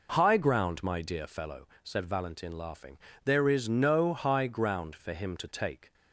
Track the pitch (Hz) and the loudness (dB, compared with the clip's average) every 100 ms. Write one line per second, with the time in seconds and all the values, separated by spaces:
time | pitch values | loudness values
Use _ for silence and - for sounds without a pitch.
0 | - 160 190 220 143 120 90 82 95 87 | 0 4 6 6 4 4 2 0 -2 -2
1 | 82 85 73 - 78 67 65 - - 107 | -4 -6 -6 -8 -8 -10 -16 -20 -6 -6
2 | 87 95 90 82 87 82 82 78 67 69 | -2 -4 -4 -8 -10 -8 -10 -12 -16 -20
3 | - - - 143 139 139 113 117 143 156 | -20 -6 0 2 4 2 2 2 4 4
4 | 170 170 139 135 131 113 110 92 80 - | 2 0 0 2 0 0 0 0 -6 -10
5 | - 82 98 85 - - 98 69 - _ | -8 -6 -6 -6 -10 -6 -6 -6 -20 _
6 | _ | _